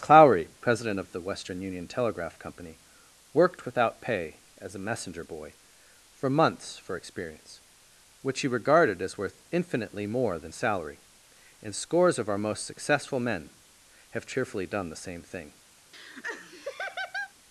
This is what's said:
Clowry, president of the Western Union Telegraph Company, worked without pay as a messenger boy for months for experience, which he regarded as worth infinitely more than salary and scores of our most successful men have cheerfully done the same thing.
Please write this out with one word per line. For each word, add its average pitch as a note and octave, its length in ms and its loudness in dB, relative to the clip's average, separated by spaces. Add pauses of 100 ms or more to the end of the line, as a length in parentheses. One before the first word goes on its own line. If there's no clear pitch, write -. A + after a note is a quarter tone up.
Clowry, C#3 460 10 (140)
president A2+ 380 0
of F2+ 120 -8
the F2+ 100 -8
Western F#2 400 -8
Union F#2 260 -8
Telegraph F2 520 -4
Company, E2 400 -14 (540)
worked F3 320 2
without A#2+ 360 0
pay F2+ 380 -4 (180)
as G2 160 -14
a G#2 60 -12
messenger F#2+ 440 -8
boy D2+ 340 -12 (540)
for - 200 -2
months C#3+ 480 2
for - 180 -10
experience, - 640 -12 (640)
which C3 180 -4
he C#3+ 80 -2
regarded B2 540 4
as F#2+ 180 -6
worth F#2+ 320 -6
infinitely A2 560 -4
more G#2+ 320 0
than D#2+ 140 -12
salary F2 480 -4 (600)
and G#2+ 140 -10
scores E3+ 420 2
of G#2+ 120 -4
our G2+ 100 0
most G#2 260 -2
successful - 540 -2
men A2 320 -2 (600)
have A2+ 140 -6
cheerfully G#2+ 440 -4
done F#2+ 200 -4
the D#2 80 -10
same E2+ 280 -12
thing. D2+ 300 -14 (2000)